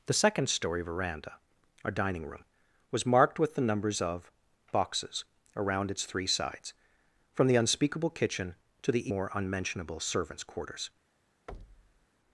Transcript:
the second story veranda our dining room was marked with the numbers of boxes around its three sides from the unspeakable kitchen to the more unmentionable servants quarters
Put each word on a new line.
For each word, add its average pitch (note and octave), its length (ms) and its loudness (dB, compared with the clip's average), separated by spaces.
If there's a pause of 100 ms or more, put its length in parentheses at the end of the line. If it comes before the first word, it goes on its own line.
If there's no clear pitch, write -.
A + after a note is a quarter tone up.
the C3 60 0
second F3 360 4
story E2+ 320 -2
veranda E2+ 540 -6 (500)
our - 60 -2
dining F#2+ 340 -2
room - 180 -12 (480)
was A#2+ 140 -2
marked B2+ 320 6
with D3+ 160 0
the C#3+ 80 -2
numbers G#2 400 0
of F2 300 -4 (400)
boxes - 540 0 (300)
around G2 360 0
its - 160 -4
three F#2 180 -2
sides - 480 -4 (600)
from C#3+ 100 6
the B2+ 100 6
unspeakable D3 540 2
kitchen F#2+ 460 -4 (260)
to - 100 2
the A#2+ 220 0
more G2 260 -2
unmentionable F#2+ 680 -4
servants - 440 -4
quarters - 480 -10 (1400)